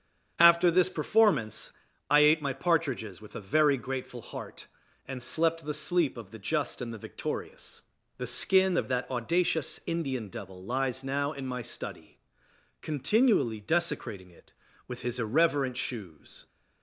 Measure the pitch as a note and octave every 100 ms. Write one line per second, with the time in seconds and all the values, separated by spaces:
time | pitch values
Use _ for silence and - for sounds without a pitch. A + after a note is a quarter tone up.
0 | _ _ _ - E3+ E3+ F3 E3 E3+ -
1 | C#3 A3 A3 C#3+ G#2+ - - _ _ _
2 | _ D3 D3+ D#3+ C#3+ C3 F3 E3 D3 A#2+
3 | A2 F2+ G#2+ A2+ G2 D3+ D3+ C3+ A#2 C3
4 | B2+ B2 - C3+ G2+ - - _ _ _
5 | - C3 - - E3 E3 D3 C#3+ - F3+
6 | C#3+ B2 G2 A2 - D#3 C3+ - A#2+ A2
7 | G#2+ - D#3 A#2+ F2 - - - _ _
8 | _ - B2+ - - F#3+ F#3+ E3 A2+ B2+
9 | - B2 A2+ F3 F3 D#3+ - - - E3+
10 | C#3+ C3 G#2 A2+ G2 F#2 F#2+ B2+ C3+ A#2+
11 | C3+ C#3 C#3+ C#3 C3 B2+ A#2 - G#2+ F2
12 | D#2+ _ _ _ _ _ _ _ - D3
13 | - G#3+ C4 F#3+ A#2+ A2 G2+ E3+ - B2+
14 | - G2 F#2 E2 - _ _ _ - B2
15 | B2 A#2 A2 C3+ E3 C#3+ C3 B2 - A#2+
16 | F#2 D2+ - - - _ _ _